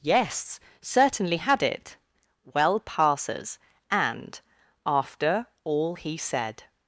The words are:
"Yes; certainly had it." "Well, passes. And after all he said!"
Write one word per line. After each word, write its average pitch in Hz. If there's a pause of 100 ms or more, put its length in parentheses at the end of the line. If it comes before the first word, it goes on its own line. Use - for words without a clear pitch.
"Yes; 180 (220)
certainly 214
had 226
it." - (560)
"Well, 170
passes. - (320)
And 147 (440)
after 151 (160)
all 160
he 160
said!" 113 (240)